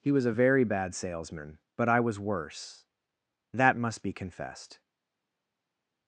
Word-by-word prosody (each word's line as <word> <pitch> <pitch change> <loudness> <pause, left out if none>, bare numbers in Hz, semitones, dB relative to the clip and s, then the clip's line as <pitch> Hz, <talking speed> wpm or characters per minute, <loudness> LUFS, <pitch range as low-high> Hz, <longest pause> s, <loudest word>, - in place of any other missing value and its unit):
He 145 - +1
was 140 -3 +3
a 120 - +2
very 125 +3 +5
bad 95 -5 -2
salesman, 80 -3 -9 0.2
but 120 0 0
I 120 +1 +6
was 115 -4 -1
worse 100 -2 -7 0.7
that 130 0 +5
must 115 -2 -5
be 95 - -5
confessed. 95 -3 -12
110 Hz, 140 wpm, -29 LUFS, 95-120 Hz, 0.7 s, I